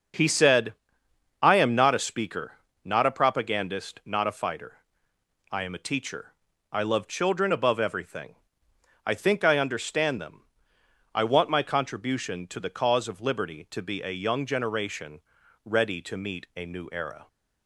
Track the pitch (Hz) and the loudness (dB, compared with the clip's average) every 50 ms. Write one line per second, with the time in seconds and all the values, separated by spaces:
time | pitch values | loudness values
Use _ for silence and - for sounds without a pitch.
0 | _ _ - - 156 156 - - 160 143 131 123 113 107 - _ _ _ _ _ | _ _ 0 2 2 2 6 6 8 8 8 6 4 0 -12 _ _ _ _ _
1 | _ _ _ _ _ _ _ _ - 160 190 196 156 120 117 120 131 139 131 110 | _ _ _ _ _ _ _ _ 6 6 8 8 6 4 6 6 6 6 4 2
2 | - - - 120 110 95 - 90 73 - - _ _ _ _ _ _ 92 104 113 | -2 -4 -4 -6 -6 -4 -6 -10 -10 -10 -16 _ _ _ _ _ _ 0 2 2
3 | 127 135 135 - 139 131 - 131 107 107 107 104 98 90 95 98 - - - - | 2 2 2 4 2 4 4 0 -2 -2 -2 -2 -2 -4 -6 -8 -8 -10 -16 -18
4 | _ 104 101 104 107 107 101 - - 90 82 73 69 62 - _ _ _ _ _ | _ -4 -2 0 0 0 -2 -2 -4 -4 -4 -6 -12 -18 -20 _ _ _ _ _
5 | _ _ _ _ _ _ _ _ _ _ - 98 95 92 90 85 _ - 143 135 | _ _ _ _ _ _ _ _ _ _ -6 -6 -6 -6 -8 -10 _ -6 -6 -6
6 | - - - - - - _ _ _ _ _ _ _ _ - 104 107 107 110 107 | -6 -8 -12 -12 -14 -16 _ _ _ _ _ _ _ _ -4 -4 0 0 0 0
7 | 98 - - - 175 185 190 175 196 196 175 127 131 123 113 110 110 98 - 92 | -2 -6 -4 0 0 0 2 0 0 0 0 2 2 2 2 2 0 -2 -2 -6
8 | 87 - - 85 69 - - _ _ _ _ _ _ _ _ _ _ _ _ _ | -8 -8 -12 -14 -14 -14 -20 _ _ _ _ _ _ _ _ _ _ _ _ _
9 | _ - 110 - - 190 208 202 - 165 151 143 139 135 120 113 - - - 156 | _ -4 -4 0 2 0 0 4 4 2 4 4 0 -2 -4 -6 -6 -4 -2 0
10 | 156 151 135 104 80 76 80 - _ _ _ _ _ _ _ _ _ _ _ _ | 0 0 -2 -4 -8 -12 -14 -20 _ _ _ _ _ _ _ _ _ _ _ _
11 | _ _ _ 110 110 113 127 151 175 - 156 147 143 - - 139 131 - - 101 | _ _ _ 0 2 4 4 4 4 4 0 0 0 0 0 -2 0 -2 -8 -8
12 | 104 127 131 123 - - 95 90 90 87 - - 92 90 _ - 131 120 120 123 | -4 -4 -4 -4 -4 -8 -8 -8 -10 -10 -10 -8 -8 -8 _ 0 2 2 2 2
13 | 110 113 98 90 110 135 127 104 98 82 80 76 - _ - 113 92 95 101 95 | 0 -4 -10 -6 -4 -4 -2 -2 -4 -6 -8 -16 -16 _ -10 -10 -8 -6 -8 -6
14 | 85 95 95 92 92 110 117 135 143 127 139 127 120 113 107 110 104 101 - - | -6 -8 -8 -4 -2 -2 -2 -2 -2 -2 -4 -2 -2 -2 -2 -4 -4 -4 -8 -10
15 | 80 76 76 - _ _ _ _ _ _ _ _ _ 113 104 113 113 104 95 85 | -12 -14 -16 -20 _ _ _ _ _ _ _ _ _ 0 2 2 2 2 -2 -8
16 | - - 95 95 98 104 95 90 - _ _ 90 87 87 87 90 85 - - 87 | -8 -8 -8 -6 -6 -6 -8 -8 -12 _ _ -12 -10 -8 -8 -10 -10 -8 -8 -8
17 | 80 73 - 76 73 _ _ _ _ _ _ _ _ | -8 -8 -10 -14 -20 _ _ _ _ _ _ _ _